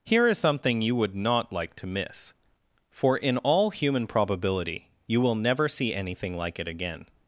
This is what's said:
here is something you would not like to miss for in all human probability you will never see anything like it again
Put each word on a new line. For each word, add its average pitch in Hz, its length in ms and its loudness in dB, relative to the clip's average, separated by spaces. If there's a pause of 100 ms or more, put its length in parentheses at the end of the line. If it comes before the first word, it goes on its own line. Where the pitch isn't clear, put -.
here 233 240 4
is 220 100 2
something 131 440 2
you 113 140 0
would 104 200 0
not 113 380 0
like 85 220 -6
to - 120 -10
miss - 460 -6 (560)
for 131 280 2
in 127 200 0
all 175 360 2
human 135 360 0
probability 95 800 0 (180)
you 113 140 4
will 123 140 4
never 127 320 2
see 123 260 -2
anything 92 440 -4
like 85 220 -4
it 85 80 -6
again 82 380 -8 (240)